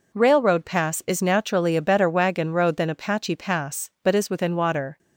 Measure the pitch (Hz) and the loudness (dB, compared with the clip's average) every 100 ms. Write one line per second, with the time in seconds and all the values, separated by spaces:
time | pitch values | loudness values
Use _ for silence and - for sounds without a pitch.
0 | _ 202 240 294 226 170 - 185 160 160 | _ 0 4 6 4 2 0 -2 -2 -4
1 | - 180 180 196 - 190 170 160 156 196 | -4 -2 2 0 0 0 2 0 2 2
2 | 180 175 185 180 160 165 175 156 165 151 | 2 2 0 0 -2 0 0 0 -4 -4
3 | - 208 - 165 - 175 143 - - _ | -4 -4 -4 -8 -4 -4 -4 -10 -12 _
4 | 185 202 208 - 170 170 170 156 135 147 | 0 0 -2 -4 -2 0 -2 -2 -6 -12
5 | _ | _